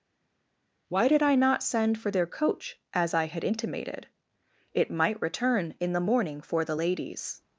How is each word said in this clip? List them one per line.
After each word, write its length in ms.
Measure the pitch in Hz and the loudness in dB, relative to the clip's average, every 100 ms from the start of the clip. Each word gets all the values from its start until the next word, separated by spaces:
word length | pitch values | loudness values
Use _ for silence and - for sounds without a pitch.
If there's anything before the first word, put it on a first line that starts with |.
| _ _ _ _ _ _ _ _ _ | _ _ _ _ _ _ _ _ _
Why 200 | 185 247 | 2 4
did 140 | 302 | 4
I 120 | 294 | 6
not 300 | 269 262 269 | 4 4 2
send 340 | - 226 220 220 | 0 0 2 0
for 140 | 208 | 0
their 160 | 185 175 | 0 -2
coach, 500 | - 302 - - - _ | 0 0 0 -8 -14 _
as 200 | 185 170 | -2 0
I 120 | 170 160 | 0 -2
had 180 | 175 | -4
intimated? 640 | 185 220 185 - - - - _ _ _ _ _ _ | -2 -2 -4 -6 -6 -10 -12 _ _ _ _ _ _
It 200 | - - | -2 0
might 300 | 165 165 220 | 0 -2 0
return 520 | 165 - 254 240 165 - | -4 -2 0 0 -2 -4
in 140 | 180 | -2
the 80 | 175 | 0
morning 400 | 180 247 175 147 | 2 0 0 -6
for 240 | - 165 | -4 -2
the 100 | 160 | -2
ladies. 680 | 156 170 175 135 - - - _ | -2 0 -2 -4 -8 -12 -14 _